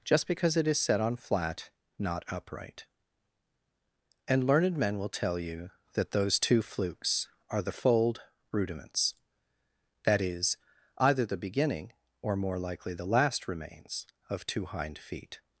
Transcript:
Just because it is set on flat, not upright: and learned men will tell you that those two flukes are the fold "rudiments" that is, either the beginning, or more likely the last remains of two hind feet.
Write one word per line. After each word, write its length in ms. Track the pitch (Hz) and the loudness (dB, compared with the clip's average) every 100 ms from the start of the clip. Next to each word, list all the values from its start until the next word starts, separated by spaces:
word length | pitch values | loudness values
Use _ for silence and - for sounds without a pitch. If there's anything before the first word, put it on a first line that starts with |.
Just 240 | - 151 - | 4 2 2
because 300 | 170 170 160 | 0 2 4
it 100 | 156 | 2
is 120 | 151 | 2
set 220 | - 104 | 2 2
on 140 | 110 | 2
flat, 540 | 120 - 98 82 82 - _ _ - | -2 0 0 0 -4 -12 _ _ -4
not 240 | 95 85 - | -2 -2 -4
upright: 580 | 92 - - - - - _ _ _ _ _ _ _ _ _ _ _ _ _ - | -8 -8 -12 -12 -16 -20 _ _ _ _ _ _ _ _ _ _ _ _ _ 0
and 200 | 135 127 | 2 4
learned 300 | 147 185 165 | 4 4 2
men 200 | 104 104 | 0 0
will 120 | 101 | -4
tell 280 | - 98 87 | -2 -2 -2
you 340 | 85 82 87 _ _ | -4 -8 -10 _ _
that 180 | - 95 | -2 0
those 280 | 104 101 - | 2 2 0
two 220 | - 117 | 4 4
flukes 680 | - - 90 - - - - _ _ | 2 -4 -4 -4 -4 -4 -6 _ _
are 120 | 107 | -2
the 100 | 95 | -2
fold 500 | - 131 117 117 117 - _ _ | 0 4 4 4 0 -12 _ _
"rudiments" 640 | 107 90 80 - - - - _ _ _ _ _ _ _ _ | -2 -2 -4 -8 -2 -4 -4 _ _ _ _ _ _ _ _
that 180 | - 104 | 0 2
is, 360 | 95 90 90 - _ _ _ - | 0 -2 -4 -4 _ _ _ 2
either 280 | 131 135 | 2 4
the 120 | 110 92 | 0 -2
beginning, 560 | 98 113 151 85 92 _ _ _ | -4 -2 0 -2 -8 _ _ _
or 140 | 110 | -2
more 220 | 98 98 92 | 0 0 -2
likely 360 | 90 90 98 | -4 -6 -8
the 120 | 87 | -6
last 420 | 90 117 143 - - | 2 2 2 -2 -6
remains 600 | 85 76 - - - - _ _ | -8 -8 -14 -12 -12 -12 _ _
of 160 | 98 | -8
two 200 | - - | -4 -6
hind 320 | 90 87 76 76 | -4 -6 -6 -8
feet. 440 | - 73 - - _ _ | -10 -10 -10 -18 _ _